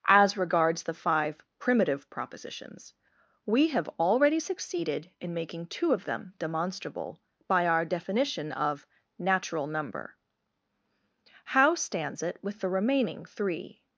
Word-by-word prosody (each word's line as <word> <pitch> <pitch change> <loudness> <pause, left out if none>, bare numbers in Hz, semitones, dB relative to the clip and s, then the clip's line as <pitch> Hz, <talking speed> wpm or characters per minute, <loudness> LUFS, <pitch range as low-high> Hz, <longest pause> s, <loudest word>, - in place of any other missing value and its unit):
As 200 +1 +8
regards 165 -2 +2
the 165 - -4
five 155 -2 0 0.2
primitive 185 - +2
propositions, - - -10 0.5
we 255 +10 +4
have 250 -6 -1
already 260 - +5
succeeded 175 - -3
in 175 -1 -6
making 170 0 -6
two 340 - 0
of 205 -4 +1
them 190 -3 -5
demonstrable 165 +4 -5 0.3
by 180 -2 +4
our 165 0 +3
definition 180 - -1
of" 145 -1 -2 0.3
natural 180 -5 0
number." 155 -1 -6 1.3
How 280 +5 +6
stands - - -3
it - - -3
with 205 +1 -6
the 190 - -1
remaining 230 +6 +1
three 195 -6 -5
180 Hz, 125 wpm, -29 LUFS, 165-215 Hz, 1.3 s, As